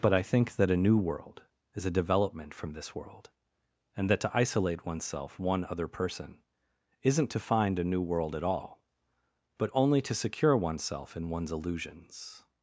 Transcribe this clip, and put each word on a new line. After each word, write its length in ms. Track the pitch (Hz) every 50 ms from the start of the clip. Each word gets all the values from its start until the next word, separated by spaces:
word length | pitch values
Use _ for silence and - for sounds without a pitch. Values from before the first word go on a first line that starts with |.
"But 120 | - 107 95
I 100 | 92 95
think 320 | - - 120 120 - -
that 160 | - 101 90
a 60 | 92
new 200 | 90 92 104 110
world 460 | 110 95 82 73 - - - - - - _ _ _ _ _ _
is 100 | - 90
a 60 | 95
development 640 | 85 92 85 85 92 98 101 - - 80 76 76 -
from 180 | - - 78 76
this 220 | 78 - - -
world, 340 | - 71 - - - - - _ _ _ _ _ _ _ _ _ _ _ _ _
and 140 | - 98 98
that 100 | 107 -
to 100 | - 107 -
isolate 500 | 117 123 - - 110 92 90 85 - -
oneself 560 | 87 82 80 - - - 76 71 71 - -
one 260 | 92 90 95 92 87
other 240 | - 85 80 85 78
person, 520 | - - 92 87 - - 82 - - _ _ _ _ _ _ _ _ _ _ _ _ _
isn't 280 | - 135 139 160 147 -
to 60 | - 110
find 400 | - - 113 113 107 98 95 87
a 60 | 85
new 160 | 87 92 92
world 340 | 90 85 87 85 80 78 76
at 80 | 78
all, 380 | 80 90 95 73 71 - - _ _ _ _ _ _ _ _ _ _ _ _ _ _ _ _ -
but 120 | 110 101 -
only 260 | 135 131 139 147 139
to 120 | 131 - 113
secure 420 | - - 110 - - - 151 139
oneself 640 | 117 90 82 80 76 - - 80 71 69 - - 82
in 100 | 82 82
one's 240 | 82 85 82 78
illusions." 920 | 82 80 78 87 87 80 - 76 73 82 87 - - - - - - - _ _ _ _